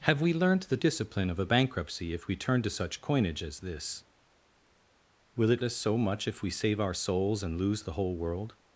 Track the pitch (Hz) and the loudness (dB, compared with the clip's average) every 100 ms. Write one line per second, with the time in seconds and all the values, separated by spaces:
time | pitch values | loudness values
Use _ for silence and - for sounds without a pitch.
0 | - 143 170 165 180 185 - 127 160 - | 2 4 2 4 4 4 2 2 2 0
1 | 107 - 92 85 95 120 127 - 80 - | -4 0 0 0 4 4 4 0 -6 -6
2 | 85 82 - 95 - 127 107 - 87 - | -6 -6 -4 -4 0 0 0 -4 -6 -4
3 | - 143 92 76 80 - 92 78 - - | -2 0 0 -2 -8 -8 -10 -8 -10 -12
4 | _ _ _ _ _ _ _ _ _ _ | _ _ _ _ _ _ _ _ _ _
5 | _ _ _ 120 113 120 120 - 107 113 | _ _ _ 2 4 4 0 -2 0 2
6 | 104 104 - - 98 - 110 104 101 90 | 0 0 -4 -4 -6 0 0 0 0 -2
7 | - 92 98 107 95 85 98 104 - 85 | 0 0 0 -2 -4 0 0 0 -4 -4
8 | 92 87 85 87 110 - _ | -4 -2 -4 -4 -8 -14 _